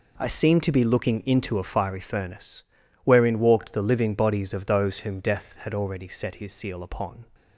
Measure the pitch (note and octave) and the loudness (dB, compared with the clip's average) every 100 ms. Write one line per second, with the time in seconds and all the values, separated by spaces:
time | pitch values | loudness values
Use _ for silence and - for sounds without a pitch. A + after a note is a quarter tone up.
0 | _ - B2+ - D#3+ E3+ D#3+ C3+ A#2 A#2+ | _ -8 -4 2 4 4 4 2 4 2
1 | - A2 - C3 - G#2 F#2 A2 G2 F#2+ | 2 -2 2 2 2 -4 -2 -2 -2 -6
2 | - G#2+ F#2 F#2 - - _ _ _ _ | -6 -6 -6 -10 -14 -14 _ _ _ _
3 | - B2 A#2 A2 A#2 A2+ - G#2+ G#2 A#2+ | 4 6 6 4 4 4 2 -4 0 2
4 | A2+ G2+ A2 G#2 F#2+ G2 F#2 G2+ G2+ - | 0 2 0 0 -4 -6 0 2 2 -2
5 | A2 F#2+ G#2+ G2+ - - A2 G#2 G2+ F#2 | -6 -4 -2 -4 -6 -12 -8 -4 -4 -8
6 | F#2 - G2+ - G2+ - G2+ F2+ F2 - | -8 -8 -8 -8 -10 -8 -8 -8 -10 -8
7 | F2+ A2+ A#2 _ _ | -10 -12 -20 _ _